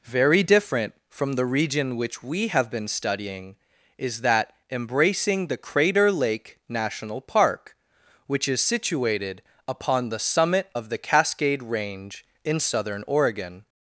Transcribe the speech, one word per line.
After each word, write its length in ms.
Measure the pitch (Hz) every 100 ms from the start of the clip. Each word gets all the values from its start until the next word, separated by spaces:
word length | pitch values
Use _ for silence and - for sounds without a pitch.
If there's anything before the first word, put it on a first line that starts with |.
Very 400 | - 123 139 175
different 540 | 185 208 - 127 107 _ _
from 240 | - 139
the 120 | 131
region 520 | 127 135 156 143 135 117
which 260 | 117 -
we 240 | 120 175 220
have 220 | 143 117
been 160 | 117 107
studying 680 | - 107 101 101 95 95 98 _ _ _ -
is 240 | 131 113
that 320 | 123 113 - _ _
embracing 760 | 127 117 131 170 196 - 190 170
the 100 | 127
Crater 540 | - 143 165 190 202
Lake, 480 | 180 120 110 - - -
National 520 | 117 110 - 107 113
Park, 540 | - 220 156 95 - _ _ _ _ _ -
which 200 | 139 -
is 140 | 127
situated 840 | - 233 - 151 120 104 98 92 _ _ -
upon 420 | 131 - 127 123
the 100 | 110
summit 520 | - - 165 185 185
of 160 | 120 110
the 80 | 113
Cascade 680 | - 151 156 - 147 139
Range 600 | 117 113 104 95 98 - _ _
in 140 | 151 160
southern 440 | - 117 104 101 -
Oregon. 580 | 147 135 104 90 90 _ _